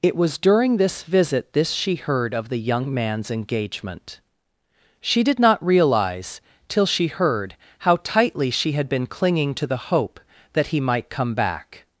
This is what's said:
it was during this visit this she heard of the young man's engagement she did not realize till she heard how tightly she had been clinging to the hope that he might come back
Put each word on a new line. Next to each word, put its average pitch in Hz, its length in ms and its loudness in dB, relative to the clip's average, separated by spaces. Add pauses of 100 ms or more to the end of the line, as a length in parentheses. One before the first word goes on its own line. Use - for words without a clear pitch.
it 180 120 2
was 165 240 0
during 233 380 4
this 190 260 0
visit 160 500 0
this 156 180 2
she - 240 -2
heard 123 380 -2
of 113 160 -4
the 123 80 -4
young 120 340 -2
man's 110 380 -2
engagement 107 920 -6 (800)
she - 240 0
did 254 160 2
not 226 240 4
realize 120 800 2 (260)
till 202 200 2
she 170 200 -2
heard 117 480 -2 (240)
how 175 180 4
tightly 190 520 0
she 156 220 -2
had 143 180 -2
been 127 160 0
clinging 160 500 0
to 143 120 -4
the 127 100 -2
hope - 420 -2 (340)
that 147 140 0
he 156 120 -2
might 123 300 -2
come 120 260 -2
back 95 500 -4 (160)